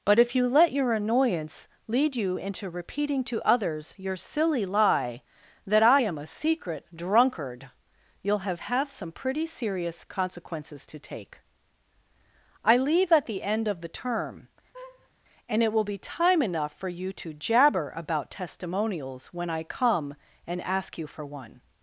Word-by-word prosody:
But 205 +3 +5
if 240 +2 +5
you 250 -1 +4
let 305 +7 +6
your 265 -4 +1
annoyance 215 -7 0 0.2
lead 265 +5 +1
you 190 -6 -1
into 195 0 -5
repeating 270 +11 -2
to 235 -2 -2
others 160 -10 +1
your 190 0 -4
silly 295 - 0
lie 185 - +2 0.5
that 215 +2 +5
I 265 +5 +8
am 210 - 0
a 145 +1 -8
secret 300 - -2
drunkard, 170 - +1 0.5
you'll 205 0 0
have 180 -3 -3
have 275 +3 -1
some 170 -9 -7
pretty 265 - -2
serious 190 - -4
consequences 170 -6 -6
to 155 - -13
take. 105 -8 -12 1.2
I 230 +3 +7
leave 335 +8 +3
at 315 -4 +6
the 205 -5 -5
end 215 +2 0
of 200 -5 -2
the 170 - -8
term, 240 +6 -5 1.0
and 220 +2 +2
it 220 - +2
will 220 -1 +3
be 205 -1 -5
time 345 - +3
enough 160 - -2
for 190 - -5
you 185 +2 -5
to 165 -5 -9
jabber 225 - +4
about 160 -2 -3
testimonials 180 -7 -4
when 175 -1 -5
I 160 0 -3
come 160 - 0 0.3
and 175 +1 -4
ask 190 -1 -3
you 160 -2 -5
for 150 0 -10
one." 140 -5 -13
195 Hz, 160 wpm, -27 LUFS, 165-245 Hz, 1.2 s, I